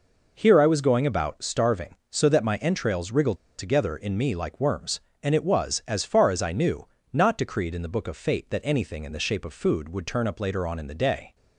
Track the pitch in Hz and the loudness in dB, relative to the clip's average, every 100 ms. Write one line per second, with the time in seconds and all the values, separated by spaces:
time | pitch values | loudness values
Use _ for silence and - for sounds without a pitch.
0 | _ _ _ - 220 175 151 156 135 123 | _ _ _ 2 8 8 8 4 4 4
1 | 143 92 76 - - - 117 101 82 - | 2 0 -4 -6 -6 0 2 0 -6 -14
2 | _ - 147 143 110 104 156 180 113 90 | _ 2 4 4 2 -2 -2 -2 -2 -2
3 | 87 123 139 92 _ - 90 139 104 76 | 0 0 0 -2 _ -14 0 0 0 -4
4 | 104 98 139 87 80 - 139 95 - - | -4 -2 -2 -2 -6 -2 -2 -2 -6 -10
5 | _ _ 143 151 151 151 71 - - 104 | _ _ -2 0 2 -2 -2 -6 -4 -6
6 | - 220 143 90 87 92 165 76 - _ | 0 4 4 2 -2 0 -2 -2 -10 _
7 | _ 135 208 226 - - 87 85 85 107 | _ 0 0 0 -4 -4 -4 -4 -4 -6
8 | 90 85 - 113 - 104 139 143 - 78 | -6 -6 -4 -4 -4 -6 -2 -2 -2 -8
9 | 76 78 - 104 80 - 190 85 76 92 | -10 -6 -4 -4 -6 -4 -2 -2 -4 -8
10 | 80 123 113 - 101 95 87 82 71 78 | -4 -2 -2 -2 -4 -2 -4 -4 -8 -2
11 | 131 - - _ _ | -2 -2 -8 _ _